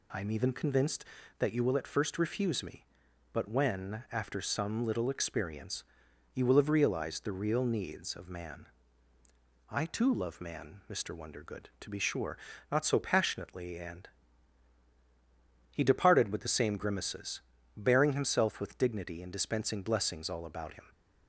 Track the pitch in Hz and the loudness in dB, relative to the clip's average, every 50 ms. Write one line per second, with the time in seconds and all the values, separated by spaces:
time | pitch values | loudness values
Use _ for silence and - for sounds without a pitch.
0 | _ _ - 98 98 104 110 107 120 131 127 - - 143 127 135 135 151 - - | _ _ -8 -6 -4 -2 0 0 0 0 0 0 -2 2 2 2 2 2 -2 -8
1 | - - - - - - _ _ 127 104 107 120 120 127 131 139 - - - 139 | -10 -16 -18 -20 -20 -20 _ _ -2 0 2 0 2 2 2 0 -2 0 0 0
2 | 151 - - - 170 - - - 202 190 151 - - 85 - - _ _ _ _ | 0 2 0 -2 -2 -2 0 -2 0 0 0 -2 -4 -8 -12 -14 _ _ _ _
3 | _ _ _ _ _ _ - 113 - 104 110 131 147 127 98 92 95 98 107 113 | _ _ _ _ _ _ -2 -2 -2 0 2 2 2 2 2 0 -4 -6 -6 -8
4 | 117 - - 110 107 - - 98 - - - - 104 104 107 113 120 113 110 117 | -8 -6 -6 -6 -4 -4 -6 -6 -4 -2 -2 -2 0 0 0 0 0 0 0 0
5 | 120 127 139 - - - - 120 95 82 78 71 82 92 - - - _ _ _ | 0 0 -2 -2 -4 -2 0 -2 -2 -2 -6 -10 -10 -10 -12 -12 -12 _ _ _
6 | _ _ _ _ _ _ _ 127 127 120 131 143 139 147 151 156 147 113 92 82 | _ _ _ _ _ _ _ 0 4 6 6 6 6 6 4 4 4 4 4 0
7 | 78 80 78 - _ 110 95 92 104 107 110 123 127 123 117 110 92 76 76 82 | -2 -4 -6 -6 _ -4 -4 -2 0 0 2 2 2 0 0 -2 -2 -4 -8 -10
8 | 87 - - 90 92 87 90 87 85 78 71 76 - - _ _ _ _ _ _ | -10 -10 -10 -10 -10 -10 -10 -8 -8 -10 -12 -14 -16 -20 _ _ _ _ _ _
9 | _ _ _ _ _ _ _ _ _ _ _ _ _ - 107 135 160 165 - - | _ _ _ _ _ _ _ _ _ _ _ _ _ -6 -2 -2 -2 -2 0 2
10 | 226 269 247 107 92 85 - - 87 85 82 80 76 76 - 101 - - 101 - | 2 4 4 2 0 -4 -4 -8 -10 -10 -8 -10 -12 -12 -16 -18 -12 -8 -8 -6
11 | - - 87 82 78 78 73 76 78 - 73 - - - _ _ - 110 101 101 | -6 -6 -8 -8 -8 -10 -10 -12 -10 -10 -12 -12 -12 -16 _ _ -10 -8 -4 -2
12 | - - - 143 107 78 - - - - - - - _ 147 156 - - - 113 | -2 -2 -2 -2 -4 -4 -4 -8 -12 -18 -18 -18 -8 _ -2 0 2 2 2 2
13 | - - - 190 185 - - - 87 - - 92 87 90 87 87 87 85 87 92 | 2 2 2 2 2 2 -4 -6 -10 -10 -10 -10 -8 -8 -8 -8 -8 -10 -10 -12
14 | 101 - _ _ _ _ _ _ _ _ _ _ _ _ _ _ _ _ _ _ | -16 -20 _ _ _ _ _ _ _ _ _ _ _ _ _ _ _ _ _ _
15 | _ _ _ _ _ _ _ _ _ _ _ _ _ _ - - 139 127 131 - | _ _ _ _ _ _ _ _ _ _ _ _ _ _ -2 2 4 4 4 8
16 | - 180 180 143 110 101 101 104 - - - - 120 107 104 95 101 104 101 95 | 8 8 8 8 6 4 0 -4 -2 -2 0 2 2 2 2 0 0 -2 -2 -2
17 | - - - 90 - - - - _ _ _ _ _ _ _ 110 101 123 123 131 | -4 -6 -8 -8 -10 -10 -12 -12 _ _ _ _ _ _ _ 0 4 6 6 8
18 | 143 147 135 143 139 - - 123 113 104 - - 104 - - _ 127 123 110 104 | 6 6 4 0 -2 2 2 4 2 2 2 -4 -8 -8 0 _ 0 0 0 -2
19 | 90 - 85 82 90 90 90 98 - - 117 110 107 - 110 101 92 107 113 98 | -6 -6 -8 -8 -8 -8 -6 -6 -4 -2 -2 -2 -2 -2 -4 -4 0 0 0 2
20 | - - 87 78 78 - 90 82 85 82 78 82 80 76 - - - - _ _ | 2 -2 -4 -6 -6 -6 -6 -6 -8 -8 -6 -8 -8 -8 -10 -16 -20 -20 _ _
21 | _ _ _ _ _ | _ _ _ _ _